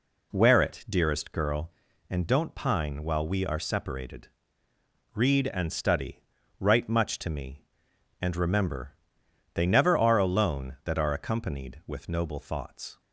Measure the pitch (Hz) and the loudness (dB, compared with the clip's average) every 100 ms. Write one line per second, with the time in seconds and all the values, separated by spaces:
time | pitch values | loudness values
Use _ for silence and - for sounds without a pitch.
0 | _ _ _ 98 117 117 73 - - 95 | _ _ _ 4 6 6 4 -2 -2 2
1 | 78 73 - - 73 73 78 _ _ _ | 2 0 -4 -4 -2 -2 -6 _ _ _
2 | _ 90 85 131 165 - 139 95 76 71 | _ -4 0 0 0 -6 -2 -2 -2 -4
3 | 80 78 80 95 92 76 - 101 - 65 | -2 -2 0 -2 -2 -4 -4 -4 -4 -8
4 | 65 65 - _ _ _ _ _ _ _ | -8 -14 -18 _ _ _ _ _ _ _
5 | _ 104 131 139 - - 82 - - 82 | _ 0 2 2 0 -2 -2 -2 0 0
6 | 67 - _ _ _ _ 95 117 117 113 | 0 -10 _ _ _ _ 4 4 4 0
7 | 107 - 85 73 65 69 _ _ _ _ | 0 -2 -4 -4 -8 -12 _ _ _ _
8 | _ _ 90 85 87 104 92 69 62 _ | _ _ -2 0 2 2 0 -4 -10 _
9 | _ _ _ _ _ - 87 113 160 160 | _ _ _ _ _ -2 4 4 4 4
10 | 117 113 95 95 98 69 65 67 - 80 | 4 4 2 2 0 0 -6 -8 -4 0
11 | 76 73 - 113 95 69 65 67 - 71 | 0 -2 -2 -4 -2 -6 -8 -12 -10 -8
12 | - 85 82 76 - 76 62 - - - | -4 -2 -2 -4 -4 -6 -6 -14 -16 -16
13 | _ | _